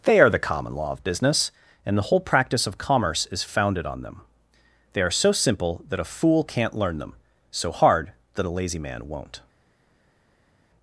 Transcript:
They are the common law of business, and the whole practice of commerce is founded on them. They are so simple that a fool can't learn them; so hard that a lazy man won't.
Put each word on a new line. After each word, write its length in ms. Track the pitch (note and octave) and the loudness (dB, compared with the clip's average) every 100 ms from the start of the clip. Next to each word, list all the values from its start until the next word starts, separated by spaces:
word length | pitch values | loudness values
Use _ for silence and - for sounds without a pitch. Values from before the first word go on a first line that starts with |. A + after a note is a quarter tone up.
They 160 | - G#3+ | 6 8
are 100 | C3 | 8
the 100 | G2 | 6
common 340 | - D2+ A#1 | -2 -4 -6
law 160 | C#2 D2+ | -6 -6
of 120 | C2+ | -6
business, 480 | F#2+ F2 C3 D#3+ - _ _ _ | -6 0 0 0 -4 _ _ _
and 120 | - G2+ | -2 -2
the 60 | |
whole 160 | G2 F#3 | 2 0
practice 460 | F#3 C3 C3 B2 | 2 0 2 -2
of 120 | - G2 | -2 -6
commerce 480 | - C3 F2+ D#2 - | 0 2 2 -2 -6
is 120 | F#2 | -6
founded 420 | - - G2+ F2+ | -4 0 0 0
on 160 | D2+ C2 | -6 -10
them. 200 | A#1 - _ _ _ _ _ _ _ | -14 -16 _ _ _ _ _ _ _
They 80 | G#2 | -2
are 100 | F2+ | 0
so 200 | - G3 | 2 2
simple 540 | G3+ - G2+ F2 F2 - | 2 0 0 -2 -6 -8
that 100 | F#2 | -8
a 40 | |
fool 400 | - - E3 D#3+ | -8 0 2 2
can't 300 | D#3 - A2 | 0 -2 -4
learn 240 | G#2+ F#2+ D#2 | -2 -4 -4
them; 160 | A#1+ - _ _ _ | -10 -16 _ _ _
so 200 | - F2 | -8 -8
hard 400 | - D3+ E2+ D#2 _ _ | 4 4 4 -2 _ _
that 120 | - | -6
a 40 | F#2 | -6
lazy 300 | F2 F#2 E2+ | -4 -6 -6
man 280 | C#2+ A#1+ C#2 | -10 -12 -12
won't. 340 | D2 - - _ _ _ _ _ _ _ _ _ _ _ _ _ _ | -12 -14 -20 _ _ _ _ _ _ _ _ _ _ _ _ _ _